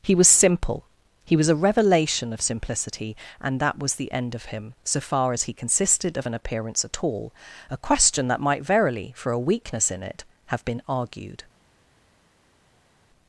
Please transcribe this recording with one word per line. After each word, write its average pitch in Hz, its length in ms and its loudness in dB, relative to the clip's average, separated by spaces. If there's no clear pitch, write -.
He 196 120 4
was 180 120 6
simple, - 560 4
he - 120 4
was 151 120 4
a 165 80 4
revelation 170 760 2
of 110 80 -8
simplicity, 110 760 -6
and 131 180 -2
that 147 180 0
was 139 180 -4
the - 160 -6
end 123 220 -4
of 117 120 -12
him 110 360 -10
so - 180 -2
far 131 320 0
as 117 120 -2
he 123 80 -6
consisted - 640 0
of 135 100 -4
an 117 100 -4
appearance 113 500 -4
at - 180 -8
all 113 300 -4
a 131 80 -8
question - 520 2
that 123 120 0
might 143 220 0
verily, 139 520 2
for - 180 -4
a 120 60 0
weakness 127 520 0
in 92 120 -8
it, - 200 -10
have - 180 -4
been 120 220 -4
argued. 113 560 -6